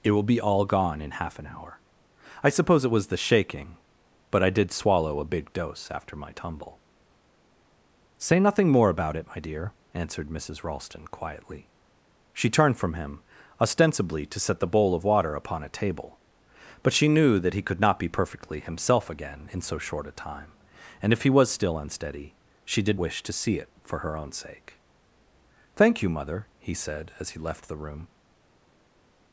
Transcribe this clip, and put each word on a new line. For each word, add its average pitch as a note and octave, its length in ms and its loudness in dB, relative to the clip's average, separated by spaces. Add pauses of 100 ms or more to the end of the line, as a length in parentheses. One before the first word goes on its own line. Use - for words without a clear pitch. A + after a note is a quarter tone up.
It G#2+ 80 4
will G#2 120 4
be A2+ 180 2
all G2+ 240 4
gone F#2 360 0
in D2+ 100 -8
half - 260 -8
an D2+ 100 -14
hour. D#2+ 340 -16 (640)
I C#3+ 60 6
suppose D#3 340 4
it B2 80 2
was G#2+ 160 2
the F#2 100 -2
shaking, E2 600 0 (540)
but F#2+ 120 4
I F#2+ 80 6
did G2 200 2
swallow D#2+ 480 2
a D2 60 -4
big D#2+ 280 -6
dose - 380 -8
after - 240 -12
my D2 160 -12
tumble." - 520 -12 (1300)
"Say - 220 2
nothing G3+ 300 4
more A#2 220 8
about D#2+ 260 -2
it, D#2+ 100 -8
my - 140 -12
dear," D#2+ 340 -8 (180)
answered D#2+ 380 -6
Missus D#2+ 320 -10
Ralston, D#2 460 -10
quietly. D2+ 600 -12 (640)
She - 160 0
turned D3 280 4
from E2+ 160 -2
him, D2+ 320 -10 (360)
ostensibly E2+ 680 2
to - 120 -10
set - 220 -2
the F#2+ 80 0
bowl G2 260 4
of E2 80 -2
water F#2+ 320 2
upon D2+ 300 -6
a C#2+ 40 -14
table. - 520 -6 (640)
But C3 80 4
she D3+ 160 4
knew D3+ 320 6
that F2+ 140 0
he G2+ 80 -2
could F#2 180 -4
not G#2 180 4
be F2+ 80 -4
perfectly - 540 -6
himself E2 500 0
again D2 400 -12
in F2+ 100 -6
so D#2+ 180 -6
short D2 280 -8
a D2 60 -16
time, D2 400 -14 (500)
and G#2+ 100 4
if A2+ 100 2
he C#3 80 4
was C3 200 6
still E2+ 260 -2
unsteady, D2 600 -10 (260)
she - 180 -2
did G2+ 180 0
wish E2 240 -4
to - 80 -8
see G2+ 260 -2
it - 140 -12 (120)
for - 160 -6
her D#2 160 -6
own D2+ 140 -10
sake. - 500 -14 (920)
"Thank A3 260 4
you, F#2+ 100 0
mother," D#2+ 380 -6 (100)
he - 160 -8
said, D#2 440 -8
as - 120 -8
he D#2+ 100 -14
left D#2+ 280 -8
the D#2 100 -10
room. D2+ 320 -12 (1200)